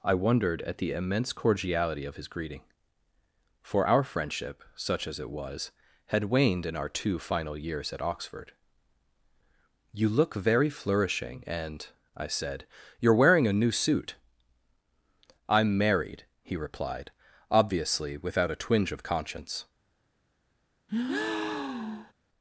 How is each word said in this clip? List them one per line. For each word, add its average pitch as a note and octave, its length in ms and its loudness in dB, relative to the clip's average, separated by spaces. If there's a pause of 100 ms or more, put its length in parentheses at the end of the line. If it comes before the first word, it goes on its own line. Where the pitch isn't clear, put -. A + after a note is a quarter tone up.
I G2 120 4
wondered F#2+ 480 2
at - 160 -6
the D#2+ 140 0
immense F#2 380 -2
cordiality E2+ 720 0
of C#2 100 -8
his D2 120 -12
greeting; D2+ 360 -8 (960)
for - 260 2
our B2+ 200 4
friendship, - 580 -6 (140)
such - 320 -4
as D2+ 100 -8
it B1+ 100 -8
was, C#2+ 440 -8 (340)
had G#2+ 180 0
waned G2+ 400 2
in D#2+ 120 -4
our D2+ 120 -4
two F#2+ 300 -2
final D#2 380 -4
years D#2 360 -6
at - 80 -8
Oxford. - 520 -6 (1400)
'You G#2+ 160 2
look C3 280 2
very A2+ 340 4
flourishing, G2+ 760 -2
and,' D#2+ 400 -6 (320)
I D#2 120 -6
said, C#2+ 360 -6 (360)
'you're A#2 120 6
wearing C3+ 360 8
a G2 40 4
new A2+ 200 4
suit!' - 420 0 (1300)
'I'm G#2+ 280 4
married,' G2 460 2 (200)
he - 120 -6
replied, C#2+ 560 -6 (400)
obviously E2 680 2
without F2+ 340 0
a - 120 -6
twinge G#2 300 2
of D2+ 100 -10
conscience. - 640 -6 (2750)